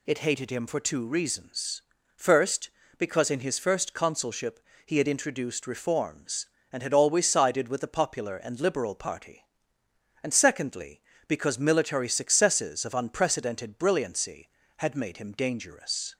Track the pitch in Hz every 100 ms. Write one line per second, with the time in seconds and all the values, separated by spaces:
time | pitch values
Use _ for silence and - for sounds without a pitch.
0 | - 147 156 135 131 123 117 147 - 143
1 | 117 160 151 - 85 - - - _ _
2 | _ _ - 156 185 - - _ _ _
3 | 175 165 143 139 131 - 180 185 - -
4 | 165 156 120 - 120 - _ _ - 151
5 | 139 139 151 127 120 - - 117 - 160
6 | 98 76 - - - _ _ 131 131 143
7 | 147 165 170 165 131 123 120 139 147 -
8 | 151 - 104 92 117 120 170 139 113 95
9 | - 87 - - _ _ _ _ _ _
10 | _ _ 156 - 277 - 143 92 73 73
11 | _ _ - 156 151 117 147 160 151 143
12 | 123 - 135 - 208 - 90 78 113 127
13 | 120 - 180 - 123 117 113 104 185 175
14 | 98 82 - 76 80 _ _ - 156 143
15 | 107 - 104 101 131 120 92 78 - -
16 | -